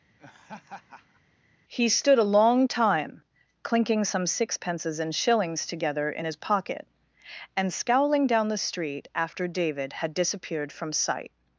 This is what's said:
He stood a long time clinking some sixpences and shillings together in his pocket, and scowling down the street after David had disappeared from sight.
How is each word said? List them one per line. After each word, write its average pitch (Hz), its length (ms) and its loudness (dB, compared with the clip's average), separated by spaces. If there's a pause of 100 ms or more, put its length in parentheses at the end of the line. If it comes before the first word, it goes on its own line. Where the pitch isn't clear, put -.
(1700)
He 233 200 2
stood 269 280 6
a 202 160 4
long 240 360 6
time 185 540 0 (380)
clinking 220 440 2
some 185 200 -2
sixpences 165 760 -4
and 160 120 -2
shillings 175 540 0
together 151 420 -2
in - 160 -6
his 160 140 -6
pocket, - 500 -2 (720)
and 190 160 0
scowling 285 540 2
down 220 220 2
the 214 160 -2
street 147 500 -6
after 165 320 -4
David 156 440 -2
had 160 220 -4
disappeared 165 580 -4
from 156 220 -8
sight. - 380 -4 (280)